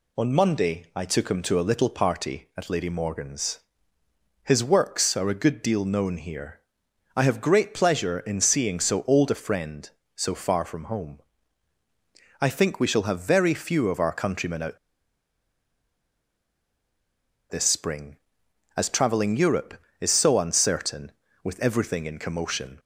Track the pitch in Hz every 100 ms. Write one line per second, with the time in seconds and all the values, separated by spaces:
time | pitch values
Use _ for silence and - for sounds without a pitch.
0 | _ - 117 143 196 151 87 82 - 90
1 | 90 - - 92 - 90 90 117 123 -
2 | 95 85 - 67 _ - - 87 87 85
3 | 82 78 71 71 - - _ _ _ _
4 | _ _ _ _ - 127 120 190 - -
5 | - 101 98 101 151 117 117 110 98 101
6 | 95 87 78 73 73 - _ _ _ _
7 | _ - 131 110 143 202 214 - 180 151
8 | 95 87 - 101 - 147 113 87 - 98
9 | - 139 139 120 - 98 78 76 - _
10 | _ - - 87 - 87 82 85 76 113
11 | 78 73 _ _ _ _ _ _ _ _
12 | _ - _ _ 139 - 196 - 123 113
13 | 98 90 90 190 180 151 - 165 107 90
14 | 82 - 101 92 90 82 80 - _ _
15 | _ _ _ _ _ _ _ _ _ _
16 | _ _ _ _ _ _ _ _ _ _
17 | _ _ _ _ _ 80 - - - 73
18 | 71 71 _ _ _ _ _ - - -
19 | 127 110 104 110 175 101 - - _ _
20 | 95 - 160 117 85 - - 80 - 73
21 | 71 _ _ _ 92 - 123 113 104 87
22 | 78 80 - 85 82 - 65 67